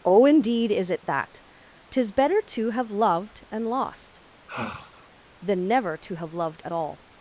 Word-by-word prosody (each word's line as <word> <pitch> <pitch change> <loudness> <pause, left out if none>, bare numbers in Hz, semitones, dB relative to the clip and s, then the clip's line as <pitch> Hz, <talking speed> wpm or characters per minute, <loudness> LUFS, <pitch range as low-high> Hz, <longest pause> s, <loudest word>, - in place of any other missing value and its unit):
Oh 190 +8 +8
indeed 235 -6 +5
is 185 -3 +1
it - - -3
that - - -3 0.5
'Tis 250 -6 +1
better 290 - +4
to 235 - -3
have 250 0 -2
loved 205 -2 0
and 220 +2 -4
lost, 255 +4 -4 1.2
Than 185 -1 -1
never 230 -9 +2
to 185 +1 -9
have 165 -1 -10
loved 165 -2 -5
at - - -8
all." 165 -2 -5
215 Hz, 160 wpm, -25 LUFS, 175-245 Hz, 1.2 s, Oh